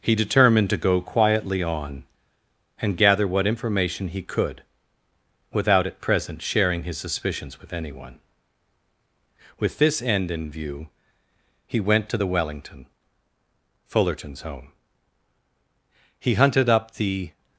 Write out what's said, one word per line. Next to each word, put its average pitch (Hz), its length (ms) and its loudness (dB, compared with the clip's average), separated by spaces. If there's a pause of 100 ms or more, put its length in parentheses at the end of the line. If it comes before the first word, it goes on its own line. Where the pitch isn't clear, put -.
He 117 140 2
determined 110 560 4
to 104 60 2
go 92 220 2
quietly 107 640 0
on 73 440 -6 (760)
and 101 160 -2
gather 101 300 4
what 95 180 0
information 101 640 -2
he 90 160 -6
could 80 400 -4 (920)
without 98 320 2
at - 160 -10
present 87 400 -2
sharing 90 420 0
his 82 140 -6
suspicions - 640 -8
with - 100 -16
anyone. 71 480 -10 (1400)
With - 180 -2
this 151 240 2
end 98 300 0
in 80 180 -4
view 76 380 -8 (800)
he 117 120 -2
went 104 300 2
to - 80 -2
the 101 120 0
Wellington, 76 580 -4 (1040)
Fullerton's 78 540 -2
home. 69 300 -10 (1500)
He 117 160 0
hunted 131 340 4
up 113 260 2
the 95 360 -2 (260)